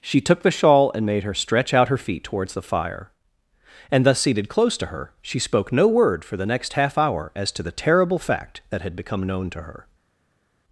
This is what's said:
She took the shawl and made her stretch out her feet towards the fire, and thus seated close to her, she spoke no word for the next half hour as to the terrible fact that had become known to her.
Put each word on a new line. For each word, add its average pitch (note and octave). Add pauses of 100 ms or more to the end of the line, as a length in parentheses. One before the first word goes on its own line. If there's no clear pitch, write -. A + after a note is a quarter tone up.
She -
took F3
the F#3+
shawl C#3
and A2
made G#2
her G2
stretch -
out B2
her C3
feet -
towards G2
the F#2+
fire, F2+ (800)
and C3
thus C3
seated G#2
close A#3
to -
her, - (100)
she -
spoke -
no F3
word F3
for -
the F#2
next A#2+
half C#3+
hour A2+
as G2+
to -
the E2
terrible F3
fact -
that G2+
had F2
become F#2+
known F#2+
to E2+
her. - (840)